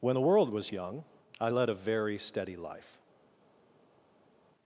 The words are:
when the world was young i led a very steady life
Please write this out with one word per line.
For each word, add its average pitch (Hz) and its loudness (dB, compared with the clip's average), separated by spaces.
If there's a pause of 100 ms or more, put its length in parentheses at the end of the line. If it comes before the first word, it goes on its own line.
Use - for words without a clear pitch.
when 127 2
the 131 2
world 165 4
was 104 -4
young 101 -6 (340)
i 117 2
led 120 4
a 107 0
very 107 0
steady 95 -6
life - -14 (1700)